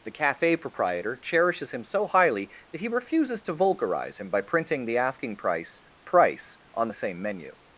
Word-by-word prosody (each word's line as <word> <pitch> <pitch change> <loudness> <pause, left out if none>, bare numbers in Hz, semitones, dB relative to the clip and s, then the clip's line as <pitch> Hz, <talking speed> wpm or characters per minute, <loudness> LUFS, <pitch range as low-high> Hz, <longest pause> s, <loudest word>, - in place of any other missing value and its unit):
The - - -10
cafe 155 +3 +3
proprietor 90 - -3
cherishes 165 +2 +1
him - - -7
so 200 - -1
highly 180 - +4 0.2
that 165 - -10
he 230 - -2
refuses 245 0 0
to 180 - -3
vulgarize 190 +2 0
him 95 - -11
by 100 - +2
printing 160 -4 -1
the 115 +1 0
asking 125 -4 -1
price - - -2 0.2
price - - +4 0.2
on 115 0 -1
the 110 - -6
same 90 -2 -5
menu. 95 -5 -7
155 Hz, 175 wpm, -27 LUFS, 115-185 Hz, 0.2 s, highly